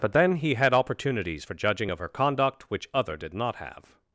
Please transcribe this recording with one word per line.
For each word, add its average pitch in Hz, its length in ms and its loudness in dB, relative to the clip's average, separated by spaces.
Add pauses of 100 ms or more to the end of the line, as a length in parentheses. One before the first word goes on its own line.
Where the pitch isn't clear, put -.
But 104 120 -2
then 180 240 4
he 147 180 0
had 127 180 4
opportunities 117 720 0
for - 100 -10
judging 104 380 -2
of 87 80 -4
her 87 100 -8
conduct 135 640 0
which - 240 -4
other 95 240 -2
did 80 180 -10
not 117 220 -4
have. - 400 -14 (180)